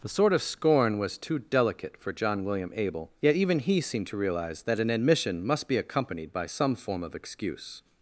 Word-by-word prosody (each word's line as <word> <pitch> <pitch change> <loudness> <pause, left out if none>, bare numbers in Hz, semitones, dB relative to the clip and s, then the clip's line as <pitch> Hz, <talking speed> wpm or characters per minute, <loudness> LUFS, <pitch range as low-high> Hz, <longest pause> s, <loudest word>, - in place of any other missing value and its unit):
The - - -9
sort 205 0 +5
of - - +4
scorn 135 -9 +4
was 100 -2 -3
too 160 - -3
delicate 125 -8 0
for - - -7
John 105 -3 -1
William 95 -2 -3
Abel, 95 -7 -4
yet 150 +1 +6
even 180 -3 +3
he 185 +5 +2
seemed 115 - -4
to 105 - -8
realize 85 -5 -3
that 115 +2 -1
an 115 +1 +1
admission 115 - +2
must 150 +2 0
be 130 - +2
accompanied 90 - -3
by 90 -2 -3
some 135 - 0
form 100 -7 -6
of 80 - -10
excuse. - - -8
110 Hz, 210 wpm, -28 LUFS, 90-145 Hz, -, yet